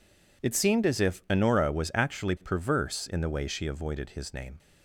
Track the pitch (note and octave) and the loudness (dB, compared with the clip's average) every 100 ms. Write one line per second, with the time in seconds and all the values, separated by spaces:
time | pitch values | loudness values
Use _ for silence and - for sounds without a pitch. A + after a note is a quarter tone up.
0 | _ _ _ _ B2+ - G3 A3+ F#3+ B2 | _ _ _ _ -4 2 2 4 2 2
1 | F#2+ F2+ - F#2+ A2 A2+ D2+ D#2 E2 - | 2 0 0 4 6 4 2 0 0 0
2 | C3+ - G2 F2+ - F2+ G2 D3 C2+ - | 0 -2 -2 -2 -2 -2 0 0 0 -6
3 | - F2+ D#2+ D2 C#2+ - D#2+ C#2 D#2 C#2+ | -4 -2 0 -2 -4 -4 -4 -4 -4 -6
4 | C2 - C#2 C2+ B1+ C2+ _ _ | -6 -10 -10 -10 -12 -16 _ _